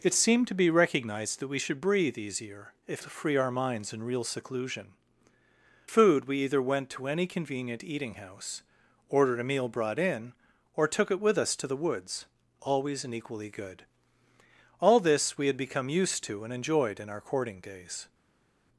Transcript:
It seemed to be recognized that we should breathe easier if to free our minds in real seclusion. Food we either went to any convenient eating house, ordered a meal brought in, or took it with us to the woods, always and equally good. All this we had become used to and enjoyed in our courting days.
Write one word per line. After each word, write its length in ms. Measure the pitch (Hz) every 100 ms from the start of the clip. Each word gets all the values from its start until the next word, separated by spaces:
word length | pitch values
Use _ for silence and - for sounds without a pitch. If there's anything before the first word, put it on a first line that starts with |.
It 140 | 185
seemed 320 | - - 240 247
to 80 |
be 160 | 185 175
recognized 680 | 165 170 151 113 104 107 -
that 80 | 135
we 120 | 139
should 200 | - 143
breathe 380 | 180 202 156 117
easier 560 | 104 92 107 101 101 _ -
if 160 | 156
to 100 | -
free 280 | - 160 139
our 160 | 127
minds 400 | 123 131 117 104
in 100 | 110
real 220 | 120 127
seclusion. 640 | 117 - - 127 127 117 98 _ _ _ _ _ _ _ _ _
Food 400 | - - 214 139
we 180 | 127 139
either 180 | 135 143
went 280 | 127 139 131
to 160 | - 131
any 200 | 156 180
convenient 540 | 180 151 131 123 117
eating 340 | 185 147 127
house, 480 | 95 98 98 - - _ _ _ _ _
ordered 300 | 139 135 120
a 60 |
meal 240 | 127 139 123
brought 300 | 117 107 113
in, 340 | 185 123 120 _ _ _ _
or 140 | - 156
took 240 | - 202
it 80 | 113
with 180 | 208 175
us 160 | 117 -
to 100 | 135
the 100 | 135
woods, 480 | 165 107 90 - - _ _ _
always 440 | - 139 143 139
and 100 | 131
equally 340 | 117 - 110 104
good. 340 | 104 98 90 _ _ _ _ _ _ _ _ _ _
All 180 | 180 233
this 380 | 170 147 - -
we 100 | 139
had 100 | 131
become 320 | 135 143 127
used 360 | 165 190 -
to 180 | - 104
and 100 | 110
enjoyed 460 | 123 127 156 120 98
in 100 | 104
our 120 | 104
courting 400 | - 135 117 95
days. 480 | 101 95 90 - - _ _ _ _ _ _